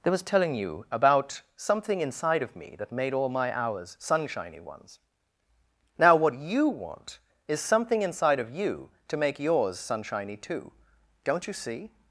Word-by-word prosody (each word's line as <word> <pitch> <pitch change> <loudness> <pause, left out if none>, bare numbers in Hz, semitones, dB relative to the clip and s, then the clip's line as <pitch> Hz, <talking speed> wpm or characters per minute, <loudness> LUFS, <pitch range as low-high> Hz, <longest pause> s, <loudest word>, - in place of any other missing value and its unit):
That 175 - +3
was 185 0 0
telling 185 -6 +2
you 95 -8 -6
about 140 0 +4
something 210 -3 -1
inside 160 +3 0
of 120 -2 -6
me - - -16
that 105 - -9
made 130 +2 -2
all 135 0 0
my 130 -1 -1
hours 115 -7 -4
sunshiny 155 -2 -2
ones. - - -18 1.0
Now, 170 0 +10
what 160 -1 +4
you 195 - +1
want 290 - -7 0.3
is 150 0 -1
something 225 +4 +2
inside 160 -7 +2
of 115 -2 -5
you 185 - -5 0.2
to 155 - -3
make 145 -1 0
yours 145 - +1
sunshiny, 105 -1 -5
too. 105 - -8 0.5
Don't 180 - -1
you 205 - -7
see?" 190 - -8
150 Hz, 165 wpm, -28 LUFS, 125-185 Hz, 1.0 s, Now